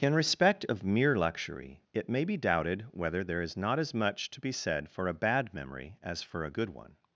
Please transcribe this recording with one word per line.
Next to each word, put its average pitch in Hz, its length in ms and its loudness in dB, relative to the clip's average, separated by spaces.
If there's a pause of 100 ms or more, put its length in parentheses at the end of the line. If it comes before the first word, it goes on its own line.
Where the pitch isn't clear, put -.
In 143 140 4
respect 180 500 4
of 104 180 -2
mere 123 320 4
luxury, 80 680 -2 (100)
it - 160 -2
may 131 160 0
be 208 100 0
doubted 95 540 2
whether 87 340 -2
there 87 160 -2
is 85 160 -4
not 104 220 0
as 156 160 -4
much 104 380 0
to - 100 -14
be 135 100 -4
said 78 380 -2
for 92 180 -2
a 90 60 0
bad 110 400 0
memory 67 480 -10
as 87 220 -6
for 85 200 -4
a 76 60 -2
good 107 220 -2
one. 57 240 -16 (200)